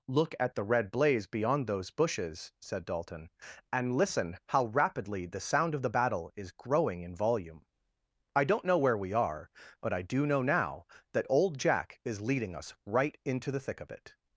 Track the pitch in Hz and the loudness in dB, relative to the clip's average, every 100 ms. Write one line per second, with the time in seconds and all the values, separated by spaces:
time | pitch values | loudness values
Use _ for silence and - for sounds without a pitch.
0 | - 131 160 - 123 - 101 120 101 123 | 0 0 0 0 -2 -2 2 2 2 2
1 | 151 120 95 110 110 143 113 98 92 - | 4 4 0 -2 2 2 0 -2 -4 0
2 | 165 - 85 78 - _ - 98 85 85 | 0 2 -4 -6 -14 _ -6 -6 -4 -6
3 | 85 82 85 _ - - _ 127 123 127 | -4 -12 -14 _ -20 -20 _ -2 0 0
4 | 196 - 87 95 - 139 120 117 175 - | 2 0 -4 -8 0 0 2 2 0 -2
5 | 101 101 87 98 - 143 165 147 123 120 | -6 -6 -6 -8 0 0 2 0 0 2
6 | 123 98 82 - 92 - 120 151 139 87 | 2 0 -6 -10 -12 -12 0 2 2 -2
7 | 87 90 107 120 82 78 _ _ _ _ | -8 -2 0 0 -4 -16 _ _ _ _
8 | _ _ _ 139 139 208 180 180 135 110 | _ _ _ 0 4 2 4 4 4 2
9 | 95 110 95 76 82 - - _ 110 92 | 0 0 0 -2 -12 -20 -20 _ -2 -2
10 | 92 131 147 143 131 170 85 69 - - | 0 0 2 2 2 2 0 -6 -16 -20
11 | _ 117 - 135 190 139 165 113 - - | _ -2 2 4 4 2 2 2 -2 -8
12 | 123 101 107 135 104 78 - - - 113 | -6 -4 0 0 -2 -6 -12 -16 0 2
13 | 147 - 143 127 139 135 - - 82 - | 2 -2 -4 -2 -2 -4 -6 -8 -10 -14
14 | - _ _ | -16 _ _